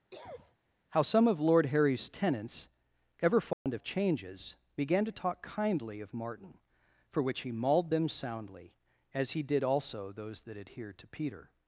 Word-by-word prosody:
How - - +4
some 225 +1 +7
of 205 -8 +2
Lord 165 0 +6
Harry's 140 -4 +3
tenants, 115 - -2 0.5
ever - - +5
fond 135 - -5
of - - -9
changes, 110 - -2 0.2
began 175 +9 +2
to 220 - -5
talk 180 -1 -3
kindly 160 - -2
of 105 -1 -12
Martin, 115 -2 -9 0.5
for - - 0
which 130 -1 -2
he 125 -2 -6
mauled 150 +8 +2
them 160 0 +2
soundly, 105 -10 -5 0.4
as 135 -1 0
he 155 - -2
did 140 -1 +1
also 130 -7 -1
those 110 +1 -9
that 110 -2 -13
adhered 100 0 -13
to - - -18
Peter. 150 -3 -8
135 Hz, 160 wpm, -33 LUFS, 110-160 Hz, 0.5 s, some